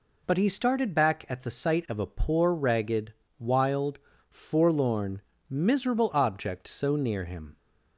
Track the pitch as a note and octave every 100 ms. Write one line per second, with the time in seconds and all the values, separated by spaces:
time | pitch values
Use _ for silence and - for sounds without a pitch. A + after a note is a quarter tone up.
0 | _ _ - F3+ G3+ - B3 C4 B3 D#3
1 | D#3 D#3 - B2+ B2 - E3 D#3+ - G#2
2 | F#2+ - - D#3+ F3 E3+ C3+ A#2 G#2+ A2
3 | G#2+ _ _ _ A#2 C3 C3+ C#3 C#3+ C#3
4 | _ _ _ - - D#3 E3+ D3+ B2+ A2
5 | G2+ F#2+ _ _ _ C3+ F3+ C4+ B3+ A3+
6 | A3+ D3 B2 F#2+ G2+ F#2 - - C#3+ D3+
7 | B2+ G2+ F2 F2+ D2+ - _ _ _